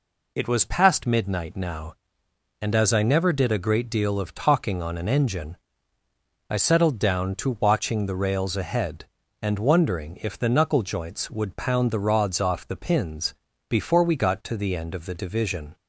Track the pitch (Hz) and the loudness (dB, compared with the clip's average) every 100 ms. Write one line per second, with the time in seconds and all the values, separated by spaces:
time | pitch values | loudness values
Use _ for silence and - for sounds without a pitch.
0 | _ _ _ - 123 120 - - 190 - | _ _ _ -6 -2 0 0 4 4 4
1 | 123 117 98 92 82 92 90 80 80 - | 2 0 2 -4 -4 -4 -4 -4 -8 -14
2 | _ _ _ _ _ _ 107 110 110 110 | _ _ _ _ _ _ 0 2 4 2
3 | 107 151 180 139 123 107 98 110 120 113 | 4 4 2 2 2 2 2 0 0 0
4 | 104 101 92 - - 147 - 92 85 85 | 0 0 -4 0 2 2 0 -2 -2 -2
5 | 90 139 135 90 76 82 _ _ _ _ | 0 2 2 -2 -8 -14 _ _ _ _
6 | _ _ _ _ _ 107 - 165 165 113 | _ _ _ _ _ -2 2 4 2 2
7 | 104 92 92 95 139 117 104 107 - 110 | 0 2 -2 -2 -4 2 2 2 0 -2
8 | 98 95 95 98 95 98 90 123 87 80 | -2 -2 -2 0 -2 -4 -4 -2 -4 -6
9 | - _ _ _ 107 101 113 175 143 85 | -18 _ _ _ -2 0 4 4 4 0
10 | 76 - 107 - 117 127 156 139 101 92 | -6 -6 -8 -2 0 2 2 0 0 -6
11 | 82 - - 107 101 - - 127 123 104 | -6 -8 -8 -4 -6 -4 -2 0 0 0
12 | 104 110 104 90 95 90 - 95 - 165 | 2 2 0 0 0 -2 -6 -8 0 0
13 | 85 78 - - _ _ _ 110 - 170 | 0 -6 -8 -8 _ _ _ -2 2 2
14 | 170 151 98 98 - 110 101 87 82 85 | 4 2 0 -2 -6 -4 -2 -2 -4 -6
15 | 85 87 92 107 104 90 73 - | -8 -6 -4 -2 -2 -4 -8 -16